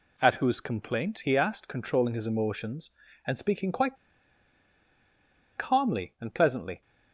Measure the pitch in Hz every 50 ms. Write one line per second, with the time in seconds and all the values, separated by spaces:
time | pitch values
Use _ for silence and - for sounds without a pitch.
0 | _ _ _ _ - 127 - - 135 123 117 - - - 120 107 - - 120 113
1 | 143 208 220 - - 143 131 135 151 208 214 - - - - 127 - - - 131
2 | 123 120 117 117 107 113 110 110 110 107 104 - - 110 127 156 - - _ _
3 | - - - _ _ - 135 - - 208 202 - - 190 180 - 262 269 269 _
4 | _ _ _ _ _ _ _ _ _ _ _ _ _ _ _ _ _ _ _ _
5 | _ _ _ _ _ _ _ _ _ _ _ - - - 262 269 277 240 147 101
6 | 87 - _ _ 117 113 _ - 170 143 120 117 82 90 87 - _ _ _ _
7 | _ _